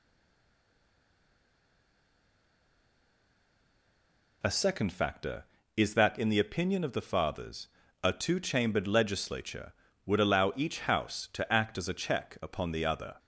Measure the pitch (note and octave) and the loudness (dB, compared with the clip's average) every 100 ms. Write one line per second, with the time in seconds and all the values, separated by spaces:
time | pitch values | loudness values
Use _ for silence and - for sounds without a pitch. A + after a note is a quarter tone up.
0 | _ _ _ _ _ _ _ _ _ _ | _ _ _ _ _ _ _ _ _ _
1 | _ _ _ _ _ _ _ _ _ _ | _ _ _ _ _ _ _ _ _ _
2 | _ _ _ _ _ _ _ _ _ _ | _ _ _ _ _ _ _ _ _ _
3 | _ _ _ _ _ _ _ _ _ _ | _ _ _ _ _ _ _ _ _ _
4 | _ _ _ _ G2+ - G3 F3+ G2+ - | _ _ _ _ -2 2 0 2 -2 0
5 | D2 - D2 A#1 - _ _ - G#2 A2+ | -2 -2 -6 -6 -12 _ _ 2 2 6
6 | G#2+ - A2 G#2 G#2 - F3+ F#3+ D3+ A2 | 4 4 2 2 2 0 -2 -2 -2 -4
7 | - F#2+ D#2 C#2+ A1+ A1+ - _ _ _ | -2 0 0 -2 -12 -12 -16 _ _ _
8 | F#2 - - F3+ - C3+ A#2 G#2 F#2+ A2 | -2 0 -2 -2 0 0 2 0 2 2
9 | G#2+ G2 - C2 - - - _ _ _ | 2 -2 -4 -8 -8 -12 -14 _ _ _
10 | - G2+ G#2 F#2+ F#2+ C3 D#3+ - - F#2 | 0 2 4 6 4 2 -4 -4 0 0
11 | A#1 - - - - A2 A2 - F2+ F2+ | -2 -10 -10 -8 0 0 0 -6 -6 -6
12 | - A2+ - - D#2+ - F2 D#2+ D#2+ D#2 | -2 -4 -4 -14 -10 -4 -2 0 -2 -2
13 | - - | -8 -14